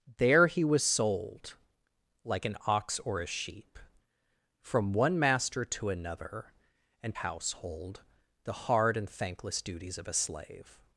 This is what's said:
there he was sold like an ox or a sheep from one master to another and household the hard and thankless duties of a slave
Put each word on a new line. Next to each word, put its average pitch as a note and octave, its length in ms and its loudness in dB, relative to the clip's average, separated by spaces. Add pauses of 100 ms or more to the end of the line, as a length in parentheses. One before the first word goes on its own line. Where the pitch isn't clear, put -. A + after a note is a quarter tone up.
(180)
there D3+ 300 8
he E3 160 0
was D3+ 200 4
sold G#2 720 0 (680)
like G#2 200 0
an G#2+ 200 -2
ox G#2+ 340 0
or G#2 220 -4
a F2 60 -6
sheep - 500 -10 (800)
from G2+ 340 0
one D3+ 260 4
master C3+ 440 2
to - 260 -2
another E2+ 640 -8 (500)
and A2+ 120 -6
household F2 880 -6 (420)
the - 240 -8
hard A2+ 280 4
and G#2 120 -4
thankless - 540 -6
duties F2+ 360 -8
of E2+ 100 -10
a E2+ 60 -8
slave - 680 -6 (160)